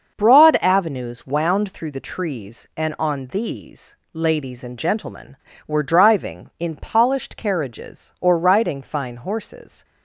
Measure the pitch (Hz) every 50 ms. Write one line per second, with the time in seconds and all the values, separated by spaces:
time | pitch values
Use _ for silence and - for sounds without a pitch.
0 | _ _ _ - 202 226 254 285 320 320 277 - - 185 185 196 175 160 139 127
1 | 123 120 120 - - 135 135 151 156 170 185 202 214 190 - - 170 156 135 135
2 | - - - - 180 165 139 117 101 101 117 - - _ _ - 160 160 147 -
3 | 156 156 143 139 131 127 - 202 240 214 135 104 85 64 57 - - - - _
4 | _ _ _ 160 160 160 160 151 135 131 127 120 - 123 123 117 - 165 208 220
5 | - 110 98 67 57 - 135 _ _ _ - - _ - 151 151 147 127 - 170
6 | 196 220 226 170 127 95 85 87 113 139 _ _ 170 165 156 - - - - 220
7 | 233 254 269 262 - - - - - 214 196 175 147 123 117 - 65 52 - -
8 | - - _ _ - 180 180 165 170 180 190 220 226 185 143 139 131 - - 147
9 | 135 123 120 117 120 175 208 226 - - - - 50 - - - - _ _ _